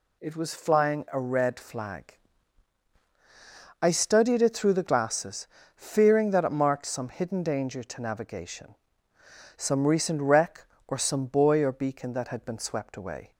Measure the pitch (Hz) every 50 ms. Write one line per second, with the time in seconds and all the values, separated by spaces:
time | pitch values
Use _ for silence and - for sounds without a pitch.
0 | _ _ _ _ - 156 156 160 165 156 - - - - 156 151 147 147 147 151
1 | - - - 135 127 123 127 127 127 123 120 - - - - 117 107 101 95 73
2 | - - _ _ _ _ _ _ _ _ _ _ _ _ _ _ _ _ _ _
3 | _ _ _ _ _ _ _ - - - - - - - - _ 165 175 170 -
4 | - _ 214 220 233 247 240 233 233 226 226 - - 202 190 190 175 - 143 120
5 | 113 110 - - - 98 95 - - _ _ - - _ _ _ - - - 214
6 | 214 214 220 220 220 208 190 180 165 - 147 147 147 143 143 143 - - - -
7 | 127 123 - - 185 175 196 185 175 170 147 139 135 131 - 131 117 - - -
8 | 120 113 110 107 110 - 110 92 85 - - - - - 107 _ _ _ _ _
9 | _ _ _ _ _ - - - - - _ - - - 143 135 139 147 160 165
10 | - - 165 147 143 139 143 151 170 - _ - - _ _ _ _ - 135 127
11 | - - 147 139 135 123 - 139 143 147 151 156 147 135 127 _ 139 135 135 -
12 | - 127 120 127 120 - 135 117 _ - 113 110 - - - 110 104 _ - 107
13 | 92 92 78 62 - _ _